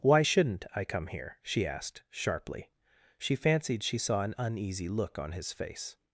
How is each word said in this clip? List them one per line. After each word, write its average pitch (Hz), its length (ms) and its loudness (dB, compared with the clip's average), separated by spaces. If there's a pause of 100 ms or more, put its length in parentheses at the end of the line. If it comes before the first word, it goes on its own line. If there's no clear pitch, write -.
"Why 151 220 8
shouldn't 147 440 4 (100)
I 98 100 -2
come 87 220 -4
here?" - 340 -10
she 101 240 0
asked, - 440 -8
sharply. - 640 -6 (460)
She - 180 0
fancied 151 480 2
she - 140 -2
saw 104 240 2
an 107 160 -2
uneasy 98 500 -2
look 104 320 -2
on 76 140 -6
his - 180 -6
face. - 460 -10 (160)